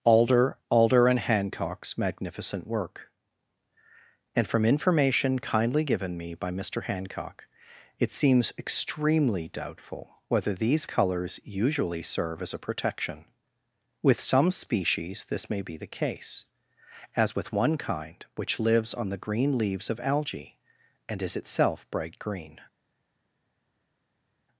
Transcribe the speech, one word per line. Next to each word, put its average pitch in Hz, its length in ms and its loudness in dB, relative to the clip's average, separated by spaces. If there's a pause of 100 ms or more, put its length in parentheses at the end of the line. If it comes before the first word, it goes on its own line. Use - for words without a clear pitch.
Alder 120 540 6 (140)
alder 120 360 6
and 123 120 4
Hancock's 98 760 -2
magnificent 95 680 -4
work; 104 460 -6 (1200)
and 113 120 2
from 110 180 2
information 139 720 2
kindly 123 460 0
given 95 340 -2
me 85 160 -8
by 90 160 -4
Mister 95 320 -4
Hancock, 92 640 -8 (540)
it 117 120 2
seems 127 460 4
extremely 147 920 0
doubtful 78 600 -10 (180)
whether 107 280 2
these 117 320 2
colours 90 560 0
usually 98 580 -2
serve 82 400 -4
as 90 100 -4
a - 140 -10
protection. 101 600 -4 (760)
With 135 180 4
some 143 300 4
species 92 760 -2
this - 260 -4
may 101 100 -2
be 85 160 -10
the 104 80 -8
case, - 600 -4 (680)
as 113 200 2
with - 180 -4
one 123 240 2
kind 80 480 -8 (100)
which - 240 -4
lives 113 360 2
on 107 140 -4
the 98 120 -4
green 127 340 0
leaves 101 320 -2
of 110 120 -4
algae, 139 580 -4 (500)
and 95 140 -6
is 92 140 -2
itself 104 560 0
bright 85 260 -6
green. 85 440 -8 (2000)